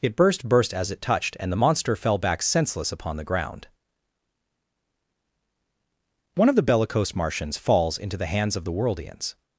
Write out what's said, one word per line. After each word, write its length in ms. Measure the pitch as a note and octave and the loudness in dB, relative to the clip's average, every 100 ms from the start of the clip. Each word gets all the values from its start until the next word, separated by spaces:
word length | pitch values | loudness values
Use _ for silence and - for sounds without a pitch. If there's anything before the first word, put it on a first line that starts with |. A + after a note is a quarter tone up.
It 140 | B2+ | -2
burst 340 | A2 F#3 F3+ A2+ | 4 4 4 4
burst 240 | A#2+ A2 | 4 4
as 160 | F#2 F#2+ | -2 -4
it 120 | G2 | -4
touched 360 | - G#2 - - | -2 -2 -2 -6
and 120 | F#2 | -2
the 100 | F#2 | 2
monster 340 | C3 D#3+ - | 2 2 -2
fell 220 | G#2+ A#2 G2+ | -2 0 0
back 240 | F#2+ E2 | 0 -2
senseless 500 | - E3 D3+ F2 D2+ | 0 0 0 -4 -6
upon 260 | - E2 D#2 | -6 -6 -6
the 60 | |
ground. 440 | D2+ F#2 D2 - - _ _ _ _ _ _ _ _ _ _ _ _ _ _ _ _ _ _ _ _ _ _ _ _ _ _ | -4 -2 -4 -10 -18 _ _ _ _ _ _ _ _ _ _ _ _ _ _ _ _ _ _ _ _ _ _ _ _ _ _
One 140 | - A#3 | 2 4
of 80 | B3+ | 4
the 80 | |
Bellicose 500 | C3 A#2 A2 A2+ G2 | 4 2 2 0 0
Martians 440 | F#2 D#2+ - D2+ - | -2 -4 -4 -8 -6
Falls 400 | - G2+ E2 - | 2 4 4 -2
Into 180 | G2+ F#2 | -6 -6
the 120 | F2 | -2
Hands 280 | G#2 G#2 G2 | 0 0 -2
of 80 | |
the 80 | E2+ | -4
Worldians. 640 | F2 B2 E2+ G1+ G1+ - - _ | -2 -2 -4 -8 -10 -12 -12 _